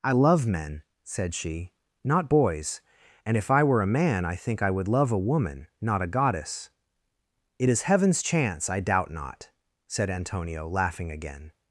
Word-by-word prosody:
"I 135 - +2
love 145 +2 +5
men," 80 -6 -4 0.2
said 85 -2 -5
she, 85 +1 -6 0.3
"not 150 +3 +1
boys. 105 - +2 0.5
And 110 +1 +1
if 110 +3 -2
I 140 +2 +6
were 130 -6 +4
a - - 0
man 120 - +1
I 85 +1 -3
think 110 +3 -5
I 100 - +3
would 95 0 -2
love 130 +2 +3
a 105 - +1
woman, 95 - -2
not 105 -3 0
a 90 - -3
goddess." - - -1 0.9
"It 125 0 +3
is 120 -4 +3
Heaven's 195 -1 +4
chance, 115 - 0
I 95 +1 -2
doubt 95 -4 +1
not," 75 -5 -12 0.4
said 100 - -2
Antonio, 85 -3 -6
laughing 90 -2 -2
again. 75 0 -12
95 Hz, 175 wpm, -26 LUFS, 85-130 Hz, 0.9 s, I